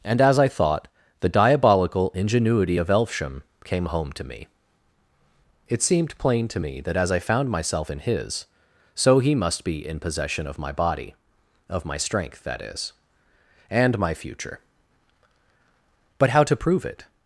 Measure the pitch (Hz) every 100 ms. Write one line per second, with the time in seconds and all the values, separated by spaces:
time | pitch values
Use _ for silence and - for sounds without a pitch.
0 | 101 120 135 135 135 - 78 76 - _
1 | _ _ 92 101 113 147 123 98 90 95
2 | 92 92 104 120 113 117 90 87 85 98
3 | 117 - 69 67 - _ - 92 85 82
4 | 73 - 64 60 - _ _ _ _ _
5 | _ _ _ _ _ _ _ 117 - 170
6 | 156 - 139 117 113 98 76 67 76 85
7 | 90 90 - 117 139 90 82 80 78 73
8 | 120 95 52 - - _ _ _ _ -
9 | 131 131 131 143 85 - - 78 - 80
10 | 85 78 73 - 73 76 73 71 87 76
11 | 50 _ _ _ _ _ _ 90 80 71
12 | - 104 80 - - 62 52 - - _
13 | _ _ _ _ _ _ _ 107 127 107
14 | 85 80 64 - - - _ _ _ _
15 | _ _ _ _ _ _ _ _ _ _
16 | _ _ 131 143 147 143 - 185 - -
17 | - _